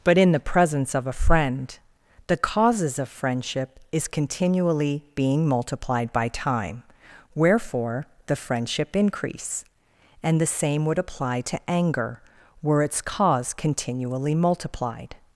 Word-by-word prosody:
But 175 Hz, 0 st, +6 dB
in 190 Hz, -1 st, +8 dB
the 150 Hz, -, +4 dB
presence 150 Hz, -7 st, +2 dB
of 135 Hz, -2 st, 0 dB
a 130 Hz, -, -3 dB
friend, 130 Hz, -4 st, +1 dB, 0.5 s
the 175 Hz, -, +3 dB
causes 215 Hz, -, +2 dB
of 135 Hz, -2 st, -3 dB
friendship 130 Hz, +1 st, -4 dB
is 160 Hz, -2 st, 0 dB
continually 155 Hz, -2 st, 0 dB
being 140 Hz, +3 st, +2 dB
multiplied 125 Hz, -2 st, -1 dB
by 115 Hz, -1 st, 0 dB
time: 120 Hz, -2 st, -3 dB, 0.5 s
wherefore 145 Hz, -, +2 dB, 0.2 s
the 145 Hz, -, +1 dB
friendship 125 Hz, +5 st, -3 dB
increase: 200 Hz, 0 st, -1 dB, 0.6 s
and 160 Hz, 0 st, +3 dB
the 165 Hz, -, +2 dB
same 150 Hz, -1 st, +1 dB
would 160 Hz, +2 st, 0 dB
apply 130 Hz, -9 st, -2 dB
to -, -, -4 dB
anger, 145 Hz, -10 st, 0 dB, 0.4 s
were 150 Hz, 0 st, +4 dB
its 150 Hz, -, 0 dB
cause 160 Hz, -12 st, +1 dB
continually 130 Hz, -1 st, -2 dB
multiplied. 165 Hz, -8 st, -2 dB
145 Hz, 130 wpm, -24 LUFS, 125-165 Hz, 0.6 s, in